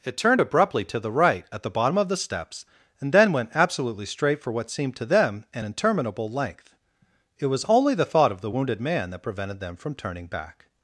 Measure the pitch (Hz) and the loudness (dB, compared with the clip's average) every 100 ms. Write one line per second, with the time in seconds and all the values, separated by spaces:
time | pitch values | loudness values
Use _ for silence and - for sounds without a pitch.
0 | - - 220 247 143 147 190 117 98 117 | -8 0 4 4 4 4 4 2 -2 -6
1 | 107 120 170 95 - 107 - 113 123 190 | -4 2 2 2 -6 -8 -4 0 2 2
2 | 190 190 - 87 82 - - _ _ _ | -2 -4 -4 -6 -8 -16 -20 _ _ _
3 | 139 180 214 143 113 151 175 - 127 101 | 4 6 6 2 -2 2 2 2 -4 -6
4 | 101 - 143 147 - 117 107 - 139 - | -10 -2 -2 0 -4 -6 -6 -6 -6 -6
5 | 117 196 147 104 - 123 107 - 220 196 | 0 2 2 -4 -10 -8 -8 -2 0 0
6 | 117 101 110 127 123 - _ _ _ _ | -2 -4 -6 -4 -6 -8 _ _ _ _
7 | _ _ _ _ 139 131 - 233 277 220 | _ _ _ _ -2 -2 4 4 4 0
8 | 139 165 131 95 107 120 135 107 131 170 | 2 4 4 2 -4 -2 -2 -2 -2 -2
9 | 90 90 - 98 98 98 90 87 151 139 | -4 -6 -8 -6 -8 -8 -10 -8 -10 -8
10 | 101 87 85 87 76 _ _ _ | -8 -8 -8 -10 -10 _ _ _